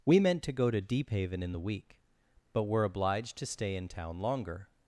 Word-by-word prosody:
We 170 +7 +10
meant 180 -4 +5
to - - -2
go 125 -3 +3
to 105 -3 +1
Deephaven 95 -5 -1
in 90 0 -4
the 85 - -5
week, 100 +3 -6 0.5
but 110 - +2
were 110 +1 +3
obliged 100 +3 0
to 140 - -5
stay 100 -5 -2
in 90 -1 -6
town 85 -1 -8
longer. 100 -5 -3
105 Hz, 210 wpm, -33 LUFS, 95-120 Hz, 0.5 s, We